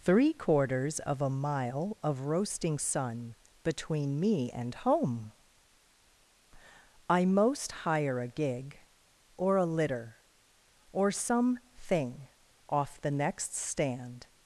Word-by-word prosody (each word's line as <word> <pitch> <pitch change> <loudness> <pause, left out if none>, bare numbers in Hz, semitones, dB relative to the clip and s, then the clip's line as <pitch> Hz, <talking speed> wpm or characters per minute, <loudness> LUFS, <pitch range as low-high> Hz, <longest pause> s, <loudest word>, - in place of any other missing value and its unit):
Three 235 - +6
quarters 140 - +2
of 145 0 -3
a 140 - +2
mile 140 - -2
of 150 -3 -1
roasting 160 0 -1
sun 120 -6 -2 0.3
between 150 -3 -2
me 195 - +2
and 120 0 -6
home!.... 120 - +1 1.8
I 180 +1 +5
most 205 +9 +4
hire 150 -6 0
a 120 - -4
gig, 135 +1 -4 0.6
or 190 +2 +3
a 185 - +5
litter, 135 -9 -1 0.8
or 195 +1 +3
some 245 +4 +2 0.2
thing, 140 -7 -2 0.4
off 145 -1 -1
the 150 - -2
next 145 +6 -1
stand 125 -5 -3
145 Hz, 110 wpm, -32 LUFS, 130-180 Hz, 1.8 s, Three